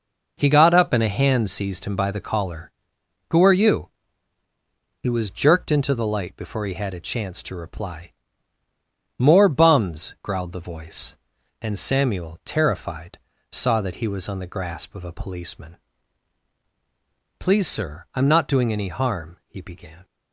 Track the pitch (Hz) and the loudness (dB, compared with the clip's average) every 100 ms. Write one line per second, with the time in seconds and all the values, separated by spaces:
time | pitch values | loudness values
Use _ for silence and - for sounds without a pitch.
0 | _ _ _ _ 143 147 165 175 175 120 | _ _ _ _ 4 6 6 6 4 2
1 | 113 101 139 131 104 - 98 92 - 98 | 2 2 2 2 0 0 -2 -4 -4 -2
2 | 98 98 - 110 95 80 - _ _ _ | -2 -4 -4 -2 -2 -6 -12 _ _ _
3 | _ _ _ 165 190 185 214 107 - _ | _ _ _ 4 6 6 4 2 -4 _
4 | _ _ _ _ _ _ _ _ _ _ | _ _ _ _ _ _ _ _ _ _
5 | 127 120 107 - 143 175 - 147 139 120 | -2 0 -2 2 4 4 2 0 2 0
6 | 110 104 90 - 92 110 104 87 101 90 | 0 -2 -4 -10 -8 -6 -4 -4 -6 -4
7 | - 120 98 - - 87 82 - 95 82 | -4 -4 -4 -6 -8 -8 -10 -8 -8 -8
8 | 87 _ _ _ _ _ _ _ _ _ | -14 _ _ _ _ _ _ _ _ _
9 | _ - 131 180 202 131 165 143 95 78 | _ 0 4 6 6 6 4 6 2 -4
10 | - - - 95 90 90 82 82 80 - | -10 -10 -6 -6 -4 -8 -8 -10 -8 -6
11 | - - _ _ _ _ 113 104 - 135 | -6 -8 _ _ _ _ -4 -2 0 2
12 | 135 95 82 85 - 156 156 92 - 82 | 0 -2 -6 -10 -4 0 0 0 -6 -8
13 | 85 - _ _ _ - 123 113 95 - | -14 -20 _ _ _ -2 2 2 0 -4
14 | 110 98 90 95 90 98 87 80 - 92 | -4 -4 -4 -6 -6 -6 -6 -6 -10 -10
15 | 87 - 95 90 87 - 80 82 _ _ | -10 -6 -6 -6 -8 -10 -14 -18 _ _
16 | _ _ _ _ _ _ _ _ _ _ | _ _ _ _ _ _ _ _ _ _
17 | _ _ _ _ - 214 190 - 85 76 | _ _ _ _ 0 2 2 -2 -4 -10
18 | - 131 139 160 151 135 120 107 98 87 | -8 0 2 2 2 0 0 -2 -4 -2
19 | 131 92 80 87 _ 98 90 85 85 82 | -2 -2 -8 -18 _ -14 -12 -14 -16 -20
20 | 90 _ _ | -20 _ _